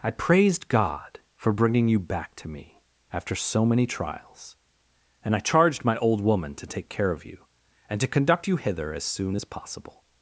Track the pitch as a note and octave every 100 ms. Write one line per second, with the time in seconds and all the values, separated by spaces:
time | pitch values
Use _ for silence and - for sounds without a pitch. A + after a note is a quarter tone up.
0 | A2+ - - F3+ G3+ F3 - A#2 F#2 D2
1 | - - _ _ A#2 G#2 A2+ A#2+ A#2 A2
2 | E2+ F2+ - - D#2+ D2 - _ _ _
3 | _ F2 - G2+ - A2 A2+ A#2 B2 -
4 | D#2+ D2+ - - - _ _ _ _ _
5 | _ _ A2 G#2+ - D#3+ E3 C#3 A#2+ A2+
6 | A#2 A2 G2+ G2+ D2+ C#2 E2 - - -
7 | G2 D#2 - E2+ _ _ _ _ _ G#2
8 | B2 C#3+ C#3+ F3 - F3 - E2 D#2 D#2
9 | - - F#2+ G2 - - - - - _
10 | _ _